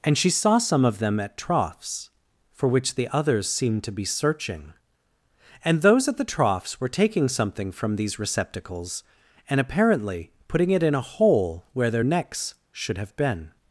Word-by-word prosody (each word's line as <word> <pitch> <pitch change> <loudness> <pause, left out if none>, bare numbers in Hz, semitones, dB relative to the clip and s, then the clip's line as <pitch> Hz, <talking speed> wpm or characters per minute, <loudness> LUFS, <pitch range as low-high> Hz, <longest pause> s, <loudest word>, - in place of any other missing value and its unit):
And 150 -2 +3
she 160 +7 +5
saw 215 +6 +5
some 175 - +3
of 120 -4 +2
them 105 -1 0
at 100 0 -7
troughs, - - -3 0.4
for 135 - 0
which 130 0 +1
the 125 -2 -1
others 140 - +1
seemed 110 -5 0
to 115 - -7
be 100 0 -7
searching, 110 - -2 0.9
and 165 -1 +2
those 235 +7 +7
at 280 -4 -1
the 280 - -2
troughs 100 - -1
were 130 - -2
taking 185 - +2
something 105 -5 -3
from 105 +3 -3
these 105 -1 -3
receptacles 90 -4 -5 0.5
and 135 -1 +2
apparently 120 - +1 0.2
putting 175 +3 +1
it 190 -2 +3
in 155 -3 +3
a 135 - -1
hole 95 - +2
where 120 -2 +1
their 115 0 0
necks 160 +7 -1 0.2
should - - -5
have 105 0 -10
been. 100 - -3
130 Hz, 175 wpm, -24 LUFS, 105-160 Hz, 0.9 s, those